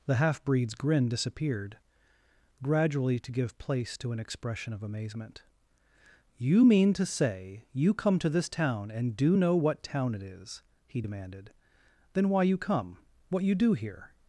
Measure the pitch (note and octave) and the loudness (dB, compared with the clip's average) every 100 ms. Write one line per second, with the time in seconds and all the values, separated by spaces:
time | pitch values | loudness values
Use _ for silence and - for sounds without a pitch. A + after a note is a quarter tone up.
0 | - B2 D#3+ C#3+ - C3 A#2+ - C#3 D#3 | 0 2 2 0 0 2 0 -4 0 2
1 | A#2+ A#2+ B2 - D#3 A2 G2+ G#2+ _ _ | 2 0 -6 -4 -4 -4 -8 -14 _ _
2 | _ _ _ _ _ _ C3 D#3 D#3+ C#3+ | _ _ _ _ _ _ -2 2 2 0
3 | B2+ B2 - B2 A#2+ _ - C3 A#2 - | 0 -2 -2 -4 -4 _ -4 -4 -4 -8
4 | B2 A2+ A2+ - A#2+ A2 - G#2+ G#2+ A2 | -8 -8 -8 -8 -8 -8 -8 -8 -8 -8
5 | G#2+ A2 A2 - _ _ _ _ _ _ | -8 -10 -12 -16 _ _ _ _ _ _
6 | - _ _ _ B2 G3 B3+ G3+ G3 G3 | -20 _ _ _ 2 6 8 8 6 2
7 | F#3+ - C#3 F#2+ F#2 G2+ _ B2+ E3+ G#3+ | -2 0 0 -2 -12 -16 _ 0 0 2
8 | G#3 F#3 E3 D#3+ - - D3+ A2 G#2 A2+ | 2 2 2 -2 -4 -2 -2 -2 -6 -4
9 | B2 G#2 C#3+ G3 F3 F3 D3+ - - C#3+ | -4 0 2 4 4 4 2 -2 -6 -2
10 | B2+ G#2+ G2 F2+ F#2 - _ _ _ A#2+ | -2 -4 -8 -14 -16 -18 _ _ _ -6
11 | G#2+ G2+ F#2 G2 G#2 _ _ _ _ _ | -6 -8 -10 -14 -18 _ _ _ _ _
12 | _ F#3+ G3 G3 F#3 F#3+ - E3+ F2+ F2+ | _ 0 2 4 4 2 0 -2 -2 -14
13 | _ _ _ F#3 G3 F#3+ A#3 D3+ G#2+ F#2 | _ _ _ -2 0 2 2 2 -4 -10
14 | - _ | -20 _